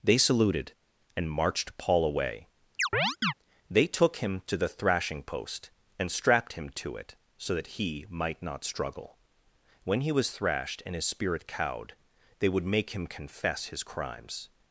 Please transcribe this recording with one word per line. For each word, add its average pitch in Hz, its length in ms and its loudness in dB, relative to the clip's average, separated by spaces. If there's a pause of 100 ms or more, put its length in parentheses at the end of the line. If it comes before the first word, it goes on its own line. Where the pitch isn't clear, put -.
They 107 140 8
saluted 107 560 4 (420)
and 85 160 0
marched 80 460 0
Paul 85 280 4
away. 67 420 -2 (1200)
They 113 180 4
took - 300 2
him 95 300 -2
to 98 100 -2
the 85 120 0
thrashing 87 540 0
post - 480 -8 (280)
and 92 120 0
strapped - 440 4
him 73 160 -8
to - 260 -8
it, - 200 -14 (200)
so - 180 -2
that 80 240 -4
he 80 300 -4
might 82 340 -4
not 76 220 -6
struggle. - 540 -6 (680)
When 104 160 2
he 151 120 0
was 135 180 4
thrashed 76 560 -2
and 90 80 -6
his 80 100 -2
spirit 87 420 -2
cowed, 64 480 -4 (440)
they 101 100 4
would 92 160 2
make 104 260 2
him 90 160 -4
confess - 600 -6
his - 160 -8
crimes. 60 680 -8 (200)